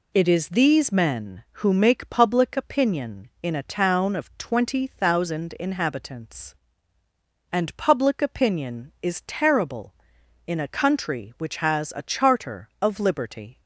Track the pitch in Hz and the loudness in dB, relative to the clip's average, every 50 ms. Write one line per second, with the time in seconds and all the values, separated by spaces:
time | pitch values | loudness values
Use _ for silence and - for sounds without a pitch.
0 | _ _ _ 202 180 175 175 170 151 - 170 226 262 294 302 311 285 - 196 190 | _ _ _ 2 4 4 4 2 0 0 2 4 6 6 6 4 2 2 2 2
1 | 175 151 131 113 107 101 92 95 - _ _ - - 202 190 185 208 233 247 - | 2 2 0 -2 -6 -8 -12 -14 -18 _ _ -2 0 2 4 4 4 4 2 2
2 | - - - - 240 214 226 247 254 - - 269 - _ - 277 269 226 185 147 | -4 -6 4 4 4 4 6 2 2 2 0 -6 -6 _ -2 0 0 2 0 -2
3 | 123 113 104 98 98 - _ _ - 175 160 147 135 - - - 196 190 185 185 | -4 -6 -8 -12 -14 -18 _ _ -4 -4 -4 -4 -6 -8 -2 0 2 2 4 2
4 | 190 202 202 170 131 - - - - - 233 233 247 - - 262 262 262 _ _ | 2 0 -2 -4 -6 -8 -16 -16 -6 -2 0 0 0 0 -2 -4 -4 -6 _ _
5 | 196 175 170 175 180 165 160 156 170 165 - - 180 190 190 180 175 156 143 131 | 0 2 2 2 0 -2 -4 -6 -6 -8 -8 -8 -6 -6 -4 -2 -4 -4 -4 -6
6 | - - 139 120 113 _ - - - - _ _ _ _ _ _ _ _ _ _ | -10 -10 -14 -14 -14 _ -18 -20 -20 -20 _ _ _ _ _ _ _ _ _ _
7 | _ _ _ _ _ _ _ _ _ _ - 180 170 156 - - - - 285 240 | _ _ _ _ _ _ _ _ _ _ -4 -4 -4 -4 -8 -2 4 4 4 6
8 | 269 277 277 - 196 - _ - 262 220 190 160 139 123 120 117 120 156 _ _ | 4 0 2 0 -4 -6 _ 0 0 0 0 -2 -4 -6 -8 -10 -12 -14 _ _
9 | - 175 175 - _ - - - 302 311 302 240 175 131 127 113 92 95 _ _ | -6 -6 -6 -6 _ -12 -6 0 2 2 2 2 0 -2 -6 -12 -12 -14 _ _
10 | _ _ _ _ _ _ _ _ _ - 170 160 147 - - - - 277 294 277 | _ _ _ _ _ _ _ _ _ -6 -4 -4 -4 -6 -4 0 2 2 2 0
11 | - - 139 120 - - - _ 160 156 - - 165 156 156 151 151 - - - | -2 -6 -6 -6 -8 -14 -10 _ -8 -8 -6 -2 0 0 0 0 -2 -6 -8 -12
12 | - - - - 262 269 254 - - 131 107 95 117 _ _ _ - 214 202 - | -8 -8 -4 2 4 4 4 2 -2 -10 -12 -12 -14 _ _ _ -2 -2 0 0
13 | 202 196 165 - 120 110 - 113 104 107 127 _ _ | 0 0 0 0 -6 -8 -8 -14 -14 -16 -18 _ _